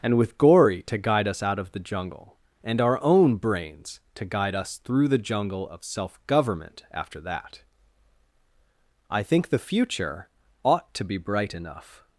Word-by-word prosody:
And 120 Hz, 0 st, +3 dB
with 115 Hz, -1 st, +1 dB
Gori 145 Hz, -, +8 dB
to 115 Hz, -, -4 dB
guide 105 Hz, 0 st, +1 dB
us 100 Hz, 0 st, -4 dB
out 100 Hz, +1 st, -1 dB
of 95 Hz, -2 st, -9 dB
the 100 Hz, -, -9 dB
jungle, 90 Hz, -1 st, -9 dB, 0.3 s
and 115 Hz, +2 st, -1 dB
our 120 Hz, +2 st, +2 dB
own 165 Hz, -4 st, +6 dB
brains 85 Hz, -8 st, -5 dB, 0.2 s
to -, -, -9 dB
guide 100 Hz, +1 st, -2 dB
us 95 Hz, -1 st, -6 dB
through 135 Hz, +4 st, +2 dB
the 135 Hz, -1 st, +3 dB
jungle 100 Hz, -4 st, -5 dB
of 85 Hz, 0 st, -18 dB
self 95 Hz, -7 st, -8 dB
government 115 Hz, -, 0 dB
after -, -, -9 dB
that, -, -, -9 dB, 1.5 s
I 105 Hz, 0 st, -1 dB
think 165 Hz, -, +1 dB
the -, -, +1 dB
future 235 Hz, +5 st, -3 dB, 0.3 s
ought -, -, +2 dB
to -, -, -5 dB
be 100 Hz, -, -5 dB
bright 100 Hz, +3 st, -3 dB
enough." 85 Hz, -3 st, -15 dB
105 Hz, 165 wpm, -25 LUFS, 95-120 Hz, 1.5 s, Gori